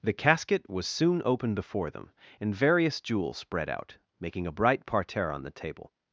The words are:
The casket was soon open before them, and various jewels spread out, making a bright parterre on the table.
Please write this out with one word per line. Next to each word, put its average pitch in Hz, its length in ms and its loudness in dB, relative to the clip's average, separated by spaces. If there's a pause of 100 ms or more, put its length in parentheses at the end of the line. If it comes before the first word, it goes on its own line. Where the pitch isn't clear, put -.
The 107 100 0
casket - 540 2
was 92 200 -4
soon 170 360 2
open 120 300 2
before 92 360 -2
them, 50 200 -14 (280)
and 104 160 -2
various 156 460 4
jewels 90 360 -2
spread 78 320 -4
out, - 280 -8 (240)
making 87 260 -4
a 82 60 -4
bright 117 340 2
parterre 92 460 -2
on 69 100 -8
the 69 80 -10
table. - 400 -10 (220)